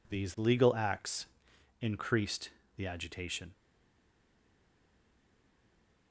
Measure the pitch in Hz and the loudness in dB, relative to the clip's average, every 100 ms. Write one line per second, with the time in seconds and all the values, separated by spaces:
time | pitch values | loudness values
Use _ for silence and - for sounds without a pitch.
0 | - 101 98 110 110 123 123 113 107 95 | -6 -4 -4 0 2 8 6 6 0 -2
1 | - - - - - - - _ 117 104 | -6 -8 -10 -20 -20 -20 -20 _ -4 -2
2 | - 117 104 - - - _ - 95 87 | 0 0 0 -6 -10 -18 _ -8 -6 -6
3 | 85 - 87 - 87 - _ _ _ _ | -10 -8 -8 -8 -10 -18 _ _ _ _
4 | _ _ _ _ _ _ _ _ _ _ | _ _ _ _ _ _ _ _ _ _
5 | _ _ _ _ _ _ _ _ _ _ | _ _ _ _ _ _ _ _ _ _
6 | _ | _